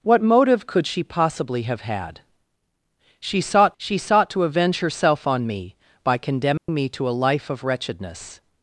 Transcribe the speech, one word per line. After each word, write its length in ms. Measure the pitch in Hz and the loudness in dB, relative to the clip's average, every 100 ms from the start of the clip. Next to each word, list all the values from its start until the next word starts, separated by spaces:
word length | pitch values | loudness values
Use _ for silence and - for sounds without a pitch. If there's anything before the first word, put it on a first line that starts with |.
"What 200 | 214 233 | 4 4
motive 420 | 220 233 262 240 | 6 4 6 2
could 220 | - 185 151 | 2 -2 -2
she 160 | - | -6
possibly 580 | 165 170 160 - 127 123 | -6 0 0 0 -6 -4
have 200 | 113 117 | -4 -6
had?" 400 | 113 101 82 - _ _ _ _ _ _ _ _ _ _ | -6 -6 -8 -14 _ _ _ _ _ _ _ _ _ _
"She 200 | - 190 | -4 -4
sought 360 | - 202 202 _ | 2 4 4 _
she 200 | - 196 | -6 -6
sought 340 | - 214 190 | 2 2 2
to 140 | 196 | 0
avenge 360 | 170 156 175 175 | 0 2 0 0
herself 480 | 170 - 165 151 143 | -4 0 2 2 0
on 180 | 127 113 | -2 -2
me 300 | 101 92 _ _ _ | -6 -10 _ _ _
by 140 | 131 123 | -2 0
condemning 580 | - 135 139 143 - 156 | -2 -2 0 -2 -2 -4
me 120 | 135 | -4
to 180 | - 131 | -4 -4
a 100 | 120 | 0
life 320 | 131 143 - | 0 0 -4
of 140 | 131 | -6
wretchedness." 760 | 131 127 - 90 92 82 - - _ _ | -4 -4 -6 -8 -10 -12 -18 -20 _ _